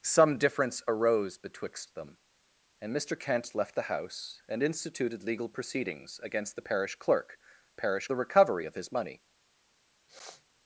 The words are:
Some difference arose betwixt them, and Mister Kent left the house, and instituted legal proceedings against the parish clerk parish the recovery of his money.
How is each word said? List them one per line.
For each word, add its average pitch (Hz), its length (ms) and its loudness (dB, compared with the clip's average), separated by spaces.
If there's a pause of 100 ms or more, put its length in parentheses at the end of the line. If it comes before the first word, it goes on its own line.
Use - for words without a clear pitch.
Some 156 360 6
difference 135 480 2
arose 110 500 2
betwixt - 560 -12
them, 76 240 -12 (640)
and 107 120 -8
Mister 143 240 -2
Kent - 380 -2
left 107 220 -2
the 120 80 0
house, - 640 -6
and 117 160 0
instituted 139 580 -2
legal 113 260 -2
proceedings 107 760 -6
against 104 320 -4
the - 80 -10
parish 98 320 -2
clerk - 420 0 (380)
parish 98 320 -2
the 135 80 0
recovery 123 500 4
of 78 120 -8
his 92 140 -8
money. 110 340 -6 (1400)